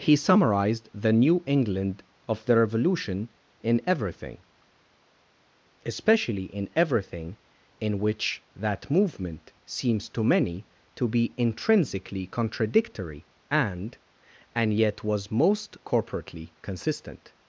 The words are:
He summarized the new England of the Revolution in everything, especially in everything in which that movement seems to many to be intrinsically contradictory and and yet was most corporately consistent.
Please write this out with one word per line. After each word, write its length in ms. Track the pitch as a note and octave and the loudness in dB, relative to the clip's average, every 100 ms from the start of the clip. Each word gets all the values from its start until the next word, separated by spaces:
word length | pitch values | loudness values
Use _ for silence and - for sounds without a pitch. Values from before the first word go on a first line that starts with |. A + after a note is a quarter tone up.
He 140 | - | 6
summarized 720 | D3 - G3 C#3 G2+ G2+ A2+ - | 4 6 4 6 4 2 0 -6
the 180 | G#2 A2 | -2 2
new 300 | A2+ C3+ F3 | 4 4 2
England 560 | C#3 C#3+ A2 F#2+ G2 F#2+ _ _ - | 2 0 2 0 -2 -4 _ _ -6
of 160 | A2 | -4
the 120 | - A#2 | 2 4
Revolution 720 | A2 A2 D3+ F#3 - F#2+ A2+ _ _ _ | 4 2 0 0 -2 -6 -6 _ _ _
in 180 | - A#2+ | 0 0
everything, 540 | - F3 G2+ - C2 A1+ _ _ _ _ _ _ _ _ _ _ _ _ _ _ | 0 -2 -2 -6 -12 -14 _ _ _ _ _ _ _ _ _ _ _ _ _ _
especially 640 | - - - A3+ - G2 F#2+ | -10 -4 2 2 0 -4 -6
in 240 | G2+ G2+ | -6 -4
everything 640 | D#3 E3+ A#2+ - F2 D#2+ - _ _ _ _ | 0 0 0 -2 -10 -10 -12 _ _ _ _
in 180 | A2 G2+ | -4 0
which 420 | G#2+ G#2+ - - _ - | 0 0 -6 -6 _ -6
that 340 | G#2+ G2 - | -4 -4 -2
movement 640 | D#3 G3+ - F2+ E2 - _ - | 0 0 -2 -8 -8 -16 _ -14
seems 420 | - B2+ A2 - | -4 -2 -2 -4
to 160 | - | -2
many 440 | A2 F#3 G#2+ F2 - _ _ - | 2 2 0 -6 -12 _ _ -4
to 100 | A#2+ | -2
be 280 | A#2 A#2 - | 0 -2 0
intrinsically 920 | A#2+ - - A3 C3 F#2+ - G2 F#2 | -2 0 2 2 2 -4 -6 -8 -6
contradictory 1000 | - A2+ - A2 A#2+ - - E2+ D2+ - _ _ | -4 -4 -2 2 2 0 -10 -10 -10 -16 _ _
and 460 | D3+ A2+ F2+ G#2+ - _ _ _ - _ A#2 | -2 -2 -4 -8 -10 _ _ _ -20 _ -2
and 160 | A2 | 0
yet 320 | G#2+ A2 G#2+ | 4 2 0
was 260 | G#2 G#2+ G2 | -4 -4 -2
most 460 | A2 E3+ G#3 - - | 2 2 0 -6 -18
corporately 680 | - A#2 G2+ F2+ - E2+ D#2+ _ | -2 -2 0 -8 -8 -12 -14 _
consistent. 720 | - F#2 - D3 - C#2 - _ | -8 -4 -4 -4 -10 -16 -20 _